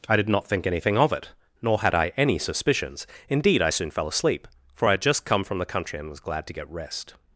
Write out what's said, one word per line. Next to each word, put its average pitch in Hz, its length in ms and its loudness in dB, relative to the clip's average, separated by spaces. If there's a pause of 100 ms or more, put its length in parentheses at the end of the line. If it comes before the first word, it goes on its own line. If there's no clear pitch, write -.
I 110 60 6
did 104 140 2
not 101 180 2
think 95 180 0
anything 95 320 0
of 135 160 4
it, - 160 -8 (320)
nor 110 200 0
had 92 120 2
I 85 240 0
any 131 200 2
suspicions: - 680 -4 (220)
indeed, 147 320 2
I 82 80 4
soon 78 220 -2
fell 78 180 -4
asleep, 98 400 -2 (260)
for 117 140 2
I 101 60 6
had 98 100 2
just - 240 0
come 101 180 2
from 95 160 -4
the 87 60 -2
country - 340 -4
and 78 100 -10
was 73 100 -14
glad 78 280 -6
to - 60 -12
get 76 160 -10
rest. - 460 -12 (200)